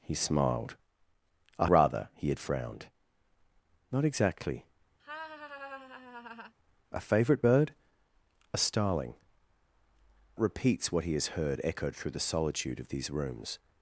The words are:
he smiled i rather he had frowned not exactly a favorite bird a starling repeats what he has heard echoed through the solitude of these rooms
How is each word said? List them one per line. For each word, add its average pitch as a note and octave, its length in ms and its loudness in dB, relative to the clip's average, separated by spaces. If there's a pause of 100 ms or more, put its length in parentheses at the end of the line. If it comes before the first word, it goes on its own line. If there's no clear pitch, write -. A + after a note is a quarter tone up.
he - 140 -4
smiled C2 600 0 (800)
i E2+ 100 4
rather C2+ 460 6
he D2 140 -2
had C2+ 100 0
frowned A#1 480 -6 (1040)
not C3+ 120 2
exactly G2 600 0 (2250)
a F#2+ 80 -4
favorite A#2 420 2
bird C3 340 4 (800)
a - 60 -4
starling F2 560 0 (1200)
repeats A2 540 2
what E2 120 2
he E2 100 0
has - 240 -2
heard D2 260 0
echoed D2 320 -2
through D#2 160 -6
the - 80 -8
solitude D2+ 580 -2
of B1+ 120 -12
these C2+ 200 -6
rooms C2+ 480 -6 (240)